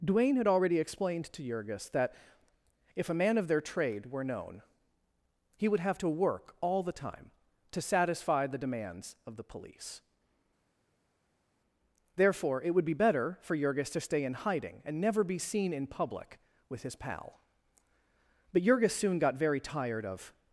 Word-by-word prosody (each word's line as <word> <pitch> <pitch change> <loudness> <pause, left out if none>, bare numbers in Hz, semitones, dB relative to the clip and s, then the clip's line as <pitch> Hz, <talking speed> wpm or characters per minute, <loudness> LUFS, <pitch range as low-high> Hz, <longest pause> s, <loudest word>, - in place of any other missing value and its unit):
Duane 230 +9 +4
had 240 -4 +2
already 185 -3 +5
explained 170 +1 -2
to 150 -6 -11
Jurgis 110 -4 -6
that - - 0 0.8
if - - -3
a 170 - 0
man 205 +7 +4
of 210 -5 +1
their 155 -2 +3
trade 105 -6 -3
were 135 +1 -5
known 130 -2 -7 0.9
he 215 - +1
would 210 -1 +3
have 190 +1 -1
to 185 -3 -1
work 165 +5 -1
all 185 +2 +1
the 175 -1 -4
time - - -12 0.4
to - - -4
satisfy 170 -5 +2
the 140 0 -6
demands 110 -9 -7
of 110 - -13
the 115 - -12
police. - - -13 2.2
Therefore 185 -9 +4
it 170 0 0
would 180 -3 +5
be 165 - 0
better 205 -3 +3
for 170 -3 -2
Jurgis 145 -1 0
to 165 - -2
stay 155 -2 -1
in 130 -1 -3
hiding 205 +7 -4
and 150 +3 -5
never 220 +1 +3
be 185 -2 -3
seen 195 -2 -1
in 135 -2 -4
public - - -6 0.3
with - - -10
his - - -7
pal. - - -10 1.1
But 180 - +4
Jurgis 235 -2 +6
soon 190 -5 +1
got 155 - +3
very 145 -1 +1
tired 120 -8 -4
of 95 -1 -10
165 Hz, 165 wpm, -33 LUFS, 135-190 Hz, 2.2 s, Jurgis